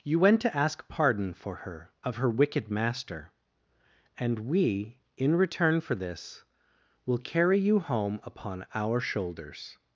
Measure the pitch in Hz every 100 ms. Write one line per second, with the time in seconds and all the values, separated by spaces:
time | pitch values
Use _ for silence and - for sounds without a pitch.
0 | 143 165 190 220 247 143 151 - - -
1 | 147 107 95 90 101 90 - 80 85 _
2 | 127 117 123 113 147 143 98 104 113 120
3 | - 82 78 _ _ _ _ _ _ _
4 | _ - 120 113 113 180 151 98 110 -
5 | _ - 135 170 185 - 165 165 - 110
6 | 92 85 - - _ _ _ _ _ _
7 | - 123 - 165 175 196 196 214 156 120
8 | 101 104 - - 104 92 - 110 107 123
9 | - 110 90 82 73 - - - _